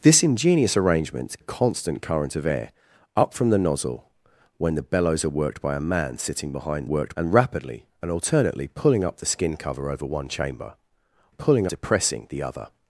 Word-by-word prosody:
This 155 Hz, +2 st, +10 dB
ingenious 165 Hz, +1 st, +4 dB
arrangement 80 Hz, -10 st, 0 dB
a -, -, -36 dB
constant -, -, -1 dB
current 75 Hz, -4 st, -2 dB
of -, -, -4 dB
air -, -, -2 dB, 0.4 s
up -, -, +4 dB
from 120 Hz, -, +1 dB
the 105 Hz, -, +5 dB
nozzle 70 Hz, -9 st, -2 dB, 0.5 s
when 80 Hz, -1 st, 0 dB
the 75 Hz, -, -3 dB
bellows 85 Hz, -4 st, +1 dB
are 80 Hz, -, 0 dB
worked 75 Hz, 0 st, -3 dB
by 70 Hz, -, -2 dB
a 70 Hz, +2 st, -4 dB
man 80 Hz, -9 st, -1 dB
sitting 75 Hz, -, -4 dB
behind 75 Hz, +1 st, -5 dB
worked, 75 Hz, -1 st, -3 dB
and 85 Hz, +3 st, -2 dB
rapidly 120 Hz, +2 st, +2 dB, 0.2 s
and 85 Hz, -, -5 dB
alternately 85 Hz, -4 st, +1 dB
pulling 115 Hz, -, +2 dB
up 85 Hz, -, -4 dB
the -, -, -12 dB
skin 80 Hz, -2 st, 0 dB
cover 70 Hz, +1 st, -6 dB
over 70 Hz, -, -6 dB
one 70 Hz, -3 st, -6 dB
chamber, 70 Hz, -3 st, -6 dB, 0.6 s
pulling -, -, +2 dB
depressing -, -, 0 dB
the 70 Hz, +1 st, -6 dB
other. 65 Hz, -, -8 dB
80 Hz, 180 wpm, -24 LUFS, 70-90 Hz, 0.6 s, This